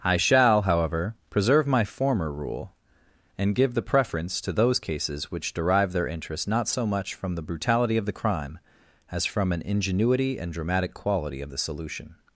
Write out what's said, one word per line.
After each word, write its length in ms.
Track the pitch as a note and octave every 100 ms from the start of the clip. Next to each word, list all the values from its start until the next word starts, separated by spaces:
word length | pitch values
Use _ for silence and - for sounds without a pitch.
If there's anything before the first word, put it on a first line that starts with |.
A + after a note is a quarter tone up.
I 140 | F#2 F2+
shall, 460 | - C3 B2 G#2+
however, 520 | F#2+ E2+ E2 E2 F#2 - _
preserve 380 | G#2 G2+ D3 C#3
my 160 | B2+
former 480 | G2+ - C3+ A#2 D#2+
rule, 420 | D2 C2+ A1+ F2 _ _ _ _ _ _ -
and 180 | G2+
give 180 | G2+ C3
the 80 | A#2+
preference 600 | - C#3 B2+ D#2+ F2 -
to 100 | -
those 280 | F2 A#2+ B2
cases 520 | - D2 - D2 -
which 220 | F2 -
derive 380 | - E2 F#2+ G2
their 160 | F2+ C#2+
interest 400 | E2 - - -
not 200 | A2+ G#2+
so 180 | -
much 280 | A2 G2+ -
from 220 | - F#2
the 60 | E2+
brutality 560 | D#2+ E2+ - A#2 A#2+ A2+
of 80 |
the 60 | G2+
crime 480 | - A2 E2+ C#2+ D#2+ _ _ _ _ _
as 140 | E2+
from 260 | - G#2+ F#2+
an 100 | F2
ingenuity 800 | D#2 G#2+ F#2 F#2 A#2 B2+ C3 C3
and 140 | E2+
dramatic 400 | E2 D#2+ F#2 F2+
quality 480 | - G2+ F#2+ D2+ C#2
of 80 | C#2+
the 80 | C2+
solution. 580 | - D2+ D#2 - A#1 E2+ _